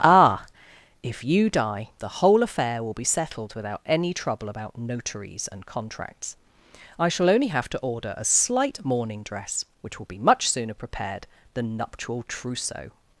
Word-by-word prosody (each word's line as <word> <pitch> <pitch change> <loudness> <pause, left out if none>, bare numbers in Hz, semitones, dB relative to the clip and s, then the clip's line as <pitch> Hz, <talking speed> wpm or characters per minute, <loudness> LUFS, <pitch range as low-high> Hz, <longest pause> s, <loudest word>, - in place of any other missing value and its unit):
"Ah! - - +9 0.6
if 120 -1 -7
you 185 - +4
die, 110 - -1
the - - -7
whole 200 +5 +6
affair 120 - -1
will 110 -1 -6
be 115 - -8
settled 125 -7 0
without 105 -2 -8
any 175 +3 +1
trouble 105 -9 -4
about 110 +1 -10
notaries 115 -4 -6
and 95 -1 -15
contracts; 110 -3 -8 0.6
I 170 - +3
shall 180 +1 +3
only 245 +8 +5
have 125 - -1
to - - -4
order 115 -5 -5
a 110 - -8
slight 265 - +4
mourning 120 -5 -2
dress, 100 -5 -4 0.2
which - - -12
will - - -13
be - - -13
much - - +5
sooner 115 -3 0
prepared 105 - -8 0.3
than 115 -2 -4
nuptial 115 +1 -6
trousseau." 125 +1 -6
120 Hz, 165 wpm, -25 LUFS, 110-160 Hz, 0.6 s, Ah